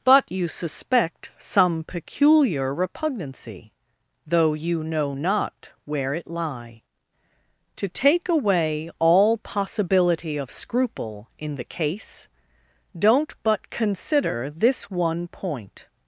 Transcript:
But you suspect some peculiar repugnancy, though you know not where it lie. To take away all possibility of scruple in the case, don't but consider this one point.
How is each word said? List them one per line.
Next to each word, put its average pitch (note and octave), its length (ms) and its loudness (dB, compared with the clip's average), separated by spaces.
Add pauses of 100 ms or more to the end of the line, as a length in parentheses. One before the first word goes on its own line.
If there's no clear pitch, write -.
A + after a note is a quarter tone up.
But C4 280 6
you F#3 160 -2
suspect - 880 -2
some F3 460 2
peculiar F#3 880 2
repugnancy, D3+ 960 -6 (540)
though D#3+ 280 2
you D#3+ 300 -2
know D#3 300 -2
not D#3 600 -2 (140)
where C#3 300 -2
it E3 140 -8
lie. B2+ 540 -8 (920)
To F#3+ 140 -4
take D4+ 400 0
away F3 600 0 (100)
all G3 380 4
possibility F3+ 1000 0
of C3+ 140 -6
scruple A#2+ 880 -4
in D3+ 180 -4
the C3 100 -6
case, - 640 -6 (680)
don't A3 460 2
but G#3+ 260 0
consider G3 800 -2
this F3 400 0
one F3 380 -2
point. C3+ 600 -8 (180)